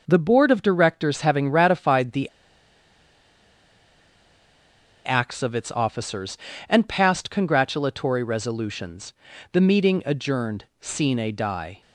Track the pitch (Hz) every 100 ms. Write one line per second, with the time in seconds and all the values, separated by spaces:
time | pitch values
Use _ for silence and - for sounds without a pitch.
0 | - 175 160 247 285 240 202 180 165 -
1 | 151 135 156 139 139 151 180 175 - 131
2 | 127 139 135 _ _ _ _ _ _ _
3 | _ _ _ _ _ _ _ _ _ _
4 | _ _ _ _ _ _ _ _ _ _
5 | - 127 120 - 127 117 - 120 113 -
6 | - 104 95 - - - - 220 - -
7 | 190 185 - - 180 143 135 151 139 -
8 | 139 127 117 113 117 113 107 - 90 87
9 | - _ - - - 180 185 202 190 185
10 | - 143 139 131 117 104 - _ - -
11 | 143 123 110 107 107 90 80 95 _